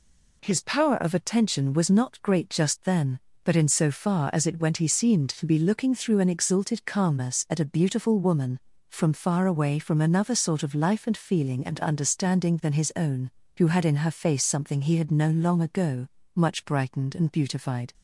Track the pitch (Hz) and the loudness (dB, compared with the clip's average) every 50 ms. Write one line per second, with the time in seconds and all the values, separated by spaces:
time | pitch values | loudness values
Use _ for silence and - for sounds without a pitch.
0 | _ _ - _ _ _ _ _ - - 185 - - - - 277 311 302 233 - | _ _ -20 _ _ _ _ _ -4 -2 -2 -2 -2 -2 0 2 2 2 2 0
1 | - 165 175 175 _ - - 233 226 190 - 143 139 135 135 165 170 - 190 214 | 0 -2 -2 -2 _ 0 0 0 2 2 0 -2 -2 0 0 0 2 4 4 4
2 | 254 - - - - - 190 175 - - - - 156 147 - - _ 190 185 175 | 2 0 -6 -8 -2 0 0 0 0 -2 -2 -2 0 0 -2 -2 _ 0 0 0
3 | 147 135 127 131 _ - - - _ - 165 165 156 147 - - 165 147 139 - | 0 0 -4 -6 _ -20 -20 -6 _ 0 2 4 4 2 2 2 2 0 0 -2
4 | - 208 196 175 143 - - 165 151 165 160 165 160 156 160 - 165 147 - - | -2 -2 0 0 0 0 0 0 0 0 -2 0 -2 -2 0 0 -2 -2 0 2
5 | 233 240 220 170 139 123 - - - 151 160 156 160 185 214 - - 262 254 - | 2 4 4 2 2 -2 -4 -6 0 0 2 2 2 0 0 0 0 -2 -2 -2
6 | - - 220 202 185 180 175 170 - - 185 190 196 - 233 208 _ - - 208 | 0 0 2 2 2 2 0 0 0 0 0 0 0 -2 -6 -6 _ -4 -2 0
7 | 190 170 147 131 127 127 127 - - _ 165 165 156 143 - 156 175 190 - 226 | 0 2 0 0 -2 -4 -4 -6 -4 _ -2 -2 -2 -2 2 0 0 2 0 -2
8 | - 226 220 202 175 185 170 143 135 123 127 131 - - - - _ _ - - | 0 0 0 2 2 2 0 0 0 -2 -4 -8 -10 -20 -20 -20 _ _ -4 0
9 | 180 156 151 - - 190 175 175 185 190 175 151 151 143 143 151 - - 170 151 | 0 0 0 0 -2 0 0 2 2 0 0 0 0 0 -2 -4 -2 0 0 2
10 | 156 160 170 190 208 - 240 - - - 160 151 - 147 143 147 156 175 214 214 | 4 4 2 2 2 0 -2 -2 0 0 -2 -2 -2 -4 -2 0 0 0 0 0
11 | - 240 208 - - - 202 165 143 135 127 123 - 175 160 - 175 170 151 147 | -2 -6 -6 -6 -4 -2 0 0 0 0 -2 -4 -4 -6 -6 -4 -2 -2 -2 -2
12 | 143 - - - 202 180 185 185 175 170 170 160 - 156 143 151 156 - - - | -2 -4 -2 -2 0 0 0 2 2 0 0 0 0 0 0 0 0 -2 -2 -2
13 | 165 147 135 127 127 127 _ - - _ _ - 180 160 170 180 175 160 147 143 | -2 -2 -2 -4 -6 -8 _ -18 -20 _ _ 0 2 2 2 2 2 2 2 2
14 | 160 165 147 - - - 143 131 - - - 143 147 - 147 139 139 156 170 165 | 0 -2 -4 -2 -2 -2 0 0 -2 -2 -2 -4 -2 -2 -4 -2 0 2 0 0
15 | 165 151 151 151 151 156 160 165 165 175 175 170 165 160 - 196 180 156 127 123 | 2 0 2 2 2 2 2 2 2 2 2 2 0 -2 -2 -2 -2 -2 -2 -4
16 | 127 - _ - - _ _ 175 165 156 - - - - 151 139 131 127 - 139 | -8 -12 _ -20 -20 _ _ 0 0 0 0 -6 -6 -2 -2 -2 -2 -2 -4 -4
17 | 135 135 - - 170 147 - 165 143 131 - 135 - 139 127 120 120 - _ _ | -4 -4 -2 -2 -2 0 0 -2 -2 -2 -4 -6 -6 -4 -6 -6 -6 -10 _ _